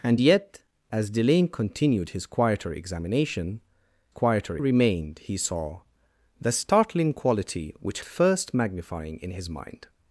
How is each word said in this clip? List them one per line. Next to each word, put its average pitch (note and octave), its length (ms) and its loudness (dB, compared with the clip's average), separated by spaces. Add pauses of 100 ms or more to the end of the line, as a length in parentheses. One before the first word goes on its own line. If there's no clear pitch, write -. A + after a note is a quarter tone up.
And A#2+ 180 4
yet, F3 420 4 (300)
as G#2+ 200 -2
Delane C#3 380 4
continued A2 640 0
his F#2 140 -8
quieter G#2+ 480 0
examination, F2+ 880 -4 (480)
quieter G#2+ 480 0
remained, A2 640 2
he G2 160 -6
saw, E2 440 -4 (600)
the A#2+ 120 0
startling E3+ 640 2
quality F#2+ 680 -2
which - 240 -6
first F#3 500 0
magnifying F2 680 -4
in F2+ 100 -10
his F2+ 180 -10
mind. - 380 -12 (240)